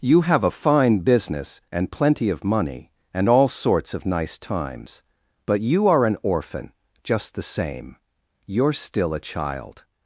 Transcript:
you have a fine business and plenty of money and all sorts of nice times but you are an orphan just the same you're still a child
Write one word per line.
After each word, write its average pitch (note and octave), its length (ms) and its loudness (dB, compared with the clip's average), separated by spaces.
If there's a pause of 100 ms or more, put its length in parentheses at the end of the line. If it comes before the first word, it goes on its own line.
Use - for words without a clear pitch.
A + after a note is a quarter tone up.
you D3 180 6
have D#3 220 2
a F#2 60 2
fine B2+ 520 2
business E2+ 600 0 (100)
and F2 200 -4
plenty C#3+ 400 0
of D#2+ 120 -6
money F#2+ 460 -2 (240)
and F#2+ 160 2
all C3 180 6
sorts F#2+ 460 -2
of E2+ 100 -6
nice E2+ 360 -2
times C2+ 640 -8 (420)
but G#2 160 0
you E3+ 260 2
are D3+ 180 4
an G#2+ 180 2
orphan D#2 480 -4 (320)
just - 320 -4
the F2+ 80 -6
same B1+ 540 -8 (500)
you're B2+ 260 0
still F2+ 400 -2
a D#2 60 -4
child C#2 640 -8 (220)